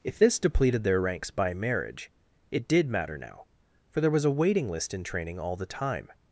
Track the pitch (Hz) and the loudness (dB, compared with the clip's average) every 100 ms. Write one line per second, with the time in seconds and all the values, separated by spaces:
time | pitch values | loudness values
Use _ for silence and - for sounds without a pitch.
0 | - - 226 - 170 - 131 120 104 92 | -8 4 4 6 2 4 4 4 2 2
1 | 92 90 - - 92 90 113 110 58 64 | 2 -4 -6 -2 -2 -2 -2 -2 -4 -12
2 | - _ _ _ _ - 117 160 147 104 | -18 _ _ _ _ -6 2 2 2 -2
3 | 78 76 58 50 - _ _ _ _ - | -4 -8 -12 -16 -20 _ _ _ _ 0
4 | 156 151 147 139 175 202 120 82 - 95 | 2 2 2 2 2 2 0 -4 -4 -6
5 | 87 92 82 87 85 90 92 - 139 90 | -6 -6 -6 -6 -6 -6 -8 -6 -6 -6
6 | - - _ | -10 -20 _